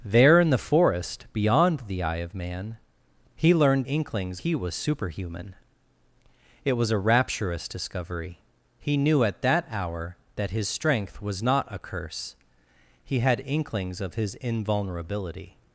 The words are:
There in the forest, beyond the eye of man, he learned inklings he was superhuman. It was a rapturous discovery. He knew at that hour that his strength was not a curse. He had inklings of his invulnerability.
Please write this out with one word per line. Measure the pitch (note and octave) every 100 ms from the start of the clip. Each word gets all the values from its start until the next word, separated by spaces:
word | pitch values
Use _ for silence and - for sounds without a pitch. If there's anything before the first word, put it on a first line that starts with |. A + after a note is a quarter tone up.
There | G#2 A2+ C3+ E3+
in | E3+
the | C3
forest, | - D#3 E3+ F2 - - -
beyond | A2 G#2 B2 F3+ D3 G#2+
the | F#2
eye | E2 E2
of | E2+
man, | F#2+ F2+ F2+ G#2 A2+ _ _ _ _ _ -
he | D#3+
learned | E3+ C#3+ C3+ C3
inklings | D3 D3+ G#2+ F#2 F2+
he | E3
was | D#3 F2+ -
superhuman. | - D3 F#2 D#2+ F2 F2 F#2+ - _ _ _ _ _ _ _ _ _ _
It | C#3
was | B2 A2+
a | G#2+
rapturous | G2+ A#2+ - - G2 E2+ -
discovery. | F2+ - F#2 E2+ E2+ E2 F2 _ _ _ _
He | - C#3+
knew | C#3+ D3+
at | A2 -
that | B2+ D#3+ -
hour | G#2+ F2 E2+ E2+ - _ -
that | G2+
his | G#2+ G2+
strength | - D#3+ B2 G2 -
was | G#2 F#2+
not | A#2 C3+ -
a | G2+
curse. | - F2+ E2 - - - _ _ _ _ _ _
He | - C3
had | B2+ A#2+ C3+
inklings | D3 D3 G#2 F#2 F#2
of | F#2 A2+
his | G#2 G#2+
invulnerability. | B2 A2+ G#2 G#2 G2 F2 E2 G#2 F2+ F2 F2+ _ _